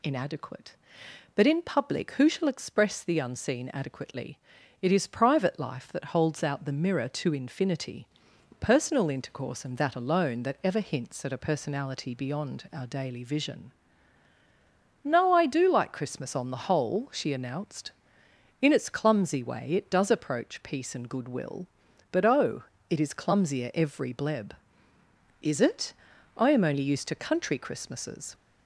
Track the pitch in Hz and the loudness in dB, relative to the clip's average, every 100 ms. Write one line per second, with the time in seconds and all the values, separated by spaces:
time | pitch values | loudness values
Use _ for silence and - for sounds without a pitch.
0 | 160 135 139 147 - - - _ _ - | -6 -6 -6 -10 -12 -16 -18 _ _ -20
1 | - - _ - 262 330 - - - 139 | -20 -20 _ 4 6 4 2 0 2 -4
2 | - - 302 - 302 - - - 208 - | -4 4 4 4 -2 -2 -2 2 2 0
3 | - 165 123 123 - 123 127 139 139 - | 0 0 0 -4 -4 -4 -6 -8 -8 -10
4 | - 127 - - _ - - _ 190 196 | -10 -10 -10 -14 _ -20 -20 _ 2 4
5 | - - 233 302 190 - 131 127 - 165 | 2 4 4 6 2 0 -8 -8 -10 -10
6 | - 170 160 151 156 143 - 143 185 175 | -2 2 2 2 -4 -2 -4 -2 0 0
7 | 123 - 180 143 123 - 190 170 - - | -2 -4 -4 -4 -6 -2 -2 -2 -6 -12
8 | - _ _ _ _ - - 262 - 285 | -16 _ _ _ _ -6 4 4 4 0
9 | 170 135 - - 131 120 131 123 143 127 | 2 -2 -6 -8 -8 -8 -8 -2 -2 -2
10 | 123 175 156 120 131 139 185 208 196 139 | 0 0 0 -2 -6 -2 -2 -2 -2 -4
11 | 117 - 135 131 - 147 - 143 135 131 | -6 -10 -8 -6 -2 -2 -2 -6 -6 -8
12 | 131 120 135 147 143 - - - 123 135 | -8 -6 -4 -4 -6 -8 -10 -12 -8 -6
13 | 135 123 120 151 - - - _ _ _ | -6 -8 -4 -4 -4 -10 -18 _ _ _
14 | _ _ _ _ _ _ _ _ _ _ | _ _ _ _ _ _ _ _ _ _
15 | 285 339 370 349 320 302 370 262 - - | 2 4 6 6 4 4 4 4 2 -4
16 | 147 - 135 135 123 127 - 175 117 185 | -8 -6 -6 -6 -4 -6 2 2 2 -2
17 | 277 - 156 135 123 139 214 - - _ | -4 -6 -4 -4 -6 -8 -10 -14 -16 _
18 | _ _ _ _ _ _ 277 285 - - | _ _ _ _ _ _ 4 4 0 2
19 | 220 214 175 139 120 123 123 185 - 185 | 4 4 2 -2 -4 -8 -2 -2 2 2
20 | 196 226 - 123 110 - - 139 127 127 | 4 2 0 -6 -6 -14 -8 -8 -6 -10
21 | 120 131 123 123 - - 180 _ _ _ | -6 -8 -6 -8 -8 -10 -12 _ _ _
22 | _ 180 214 277 233 101 - _ _ 156 | _ 2 4 4 2 -2 -14 _ _ -2
23 | 151 - - 202 170 135 123 - 151 - | 0 -2 0 2 2 -2 -4 -2 -2 -2
24 | 127 123 143 143 104 - _ _ _ _ | -6 -4 -4 -4 -8 -16 _ _ _ _
25 | _ _ _ _ 151 151 285 480 - - | _ _ _ _ -4 4 4 2 -10 -12
26 | - - _ - 254 285 165 143 139 143 | -20 -20 _ 2 4 6 4 2 0 0
27 | - 151 - 330 - 135 - - - 123 | -2 -8 -2 -2 0 -4 -4 -10 -10 -10
28 | - - - - _ _ | -10 -12 -14 -16 _ _